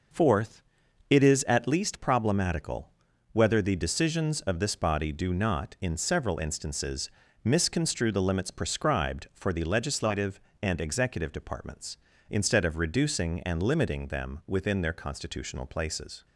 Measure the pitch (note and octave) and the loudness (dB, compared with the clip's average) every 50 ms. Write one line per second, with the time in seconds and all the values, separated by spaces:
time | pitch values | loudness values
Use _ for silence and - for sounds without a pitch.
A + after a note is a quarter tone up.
0 | _ _ - - E3+ C#3 G#2+ G2 A2+ - - - _ _ _ _ _ _ _ _ | _ _ 0 4 6 6 6 6 4 -2 -10 -20 _ _ _ _ _ _ _ _
1 | _ _ C#3 C#3+ C3+ C#3 C#3 C3+ D3+ - A#2+ A#2+ A#2+ B2+ C#3+ F3+ G#3 - - - | _ _ 6 8 8 8 6 6 4 4 4 4 4 2 0 0 0 -4 -6 -6
2 | - - C3 B2 A2 G#2+ G2+ G2+ F#2+ F2+ E2 D2 - - B1 A1+ - _ _ _ | -2 0 0 2 2 2 2 2 2 0 -2 -4 -4 -6 -8 -8 -10 _ _ _
3 | _ _ _ _ _ _ - G#2+ A2+ G#2+ A2+ A2 F#2 G2+ G2 E2 D#2+ - - - | _ _ _ _ _ _ 4 4 4 6 6 4 4 2 0 0 0 -2 0 0
4 | E3 D#3+ D#3+ E3 D#3 D#3 D#3 - - G2 F2+ E2 G2+ G#2 - _ - E2 D#2 D2+ | 0 0 0 0 0 0 -2 -2 -2 -2 -2 0 -2 -2 -2 _ 0 0 0 0
5 | D2+ D#2 D2 D2+ F2+ F2+ F2+ F2+ G#2 A2+ F#2 C#2 - - - _ - F2 D#2+ D#2 | -2 -4 -4 -2 -2 -2 0 0 0 0 -2 -2 -4 -8 -10 _ -4 -4 -2 -2
6 | - - F3+ F3 C3 G#2 E2+ - D#2+ D#2 D2+ - - D#2 C#2+ - D2+ C#2 C2+ C2+ | -2 0 0 0 0 -2 -2 -2 -4 -4 -6 -6 -8 -8 -6 -6 -6 -6 -6 -6
7 | - - - _ _ _ _ _ _ G#2+ C3+ F3 - - - F#3 E3 - - - | -8 -10 -12 _ _ _ _ _ _ 2 2 2 2 0 0 -2 -2 -2 -2 0
8 | B2 A2+ G2 G2 F#2 F#2+ F#2+ F#2+ F#2 - - - - - - - - D#3+ C#3 G2+ | 0 0 2 2 2 2 0 0 -2 -4 -8 -8 -6 -6 -4 -2 0 0 0 2
9 | D2 C2+ C#2 C2+ - - _ - - G2+ F2 E2+ E2 D#2+ G2 A#2+ A#2 D3 C#3 - | 0 -2 -4 -8 -10 -16 _ -6 -4 -2 -2 0 -2 0 0 0 0 -2 -4 -2
10 | - A2 G2+ G2+ G2+ G2 F#2+ - - _ _ _ - G2 F2+ E2 E2+ D#2+ - A#2+ | -2 0 0 0 -2 -2 -4 -10 -20 _ _ _ -2 -2 0 0 -2 -4 0 -2
11 | B2+ B2+ - - E2 C#2 - D2+ - - - - - C#2 - - - - - _ | -2 -2 -2 -6 -6 -6 -6 -12 -8 -8 -10 -10 -10 -14 -14 -14 -14 -16 -16 _
12 | _ _ _ _ _ - - G#2 G2 - - G#2+ F2 E2+ D2+ D#2+ E2+ D#2+ D#2 B2+ | _ _ _ _ _ -4 -2 0 2 4 2 4 2 2 0 0 -2 0 0 0
13 | D3 D3 D3 - F2 E2 E2 F2+ - F2+ E2+ E2 F#2 A2+ D3+ E3+ B2 - D2 C#2 | 0 0 0 -2 -2 -2 -2 -4 -4 -4 -2 0 0 0 2 2 0 0 -2 -6
14 | C#2+ C#2+ C#2+ C#2 C2 C2 C#2 - - - F#2+ F#2+ F#2+ G#2 G2+ G2 E2+ D#2+ D#2+ - | -6 -6 -6 -6 -6 -8 -10 -12 -8 -4 -4 -2 0 0 0 0 0 -2 -4 -4
15 | - C#2+ C#2+ - - - - C#2 - - - C#2 C2 - - - D#2+ D#2 - - | -8 -10 -8 -8 -10 -10 -10 -8 -10 -8 -8 -10 -10 -8 -6 -6 -4 -4 -6 -8
16 | - - - - _ _ _ | -10 -12 -16 -18 _ _ _